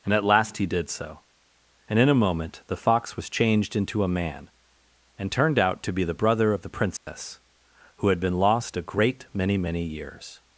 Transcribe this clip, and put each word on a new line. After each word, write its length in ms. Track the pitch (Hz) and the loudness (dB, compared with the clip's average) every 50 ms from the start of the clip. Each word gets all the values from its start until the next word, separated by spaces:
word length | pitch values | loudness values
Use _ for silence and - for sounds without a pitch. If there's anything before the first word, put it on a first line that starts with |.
| _ | _
And 100 | 101 104 | 2 2
at 100 | 107 101 | 2 4
last 340 | 101 104 107 110 - - | 6 6 6 4 2 -2
he 80 | - 101 | -4 -2
did 240 | 85 87 87 82 - | -2 0 -4 -4 -4
so, 300 | - - 80 78 78 - _ _ _ _ _ _ _ _ _ _ _ _ _ | -8 -10 -10 -12 -12 -18 _ _ _ _ _ _ _ _ _ _ _ _ _
and 120 | - 110 110 | 0 2 4
in 100 | 127 143 | 4 6
a 60 | 147 | 6
moment 460 | 123 110 95 85 82 80 80 - - _ | 4 4 2 2 -2 -4 -8 -10 -16 _
the 100 | - 92 | -8 -8
fox 380 | - - 117 113 120 - - - | 0 2 2 2 2 0 -4 -10
was 140 | - - - | -10 -10 -8
changed 460 | - - 120 113 110 107 101 - - | -2 0 2 2 2 2 0 0 -2
into 280 | 107 98 - - 107 98 | -2 -2 -2 -2 -2 0
a 40 | |
man, 420 | 90 90 90 87 80 71 69 73 - _ _ _ _ _ _ _ _ _ _ _ _ _ | 0 0 -2 -2 -4 -6 -10 -16 -20 _ _ _ _ _ _ _ _ _ _ _ _ _
and 140 | - 101 101 | -8 -8 -4
turned 280 | - - 143 160 147 117 | 0 0 2 2 4 2
out 240 | 95 92 95 - - | 2 2 0 -2 -6
to 100 | - 92 | -4 -2
be 100 | 95 92 | 0 -2
the 120 | 82 82 | -2 0
brother 380 | - 110 110 117 110 110 107 | 0 2 2 4 4 2 2
of 100 | 104 95 | 2 0
the 80 | - 98 | -4 -10
princess, 720 | - - 113 95 - - _ 78 - - - - - _ _ _ _ _ _ _ _ _ - _ _ | -4 -2 -2 -2 -2 -6 _ -12 -14 -12 -14 -16 -16 _ _ _ _ _ _ _ _ _ -20 _ _
who 100 | - - | -2 0
had 140 | 101 95 85 | 0 2 2
been 180 | 90 90 90 90 | 0 -2 0 2
lost 380 | 95 101 110 120 120 - - | 2 2 2 2 -2 -6 -8
a 40 | 90 | -8
great 460 | 82 - - 101 107 127 127 - - _ - | -8 -4 0 0 0 0 0 -4 -16 _ -4
many 240 | 98 92 95 101 | -2 0 0 0
many 280 | 98 90 85 82 85 85 | -2 -2 -2 -4 -4 -4
years. 560 | 80 78 76 73 69 - - - - - - _ _ _ | -6 -6 -10 -10 -12 -14 -16 -18 -20 -20 -20 _ _ _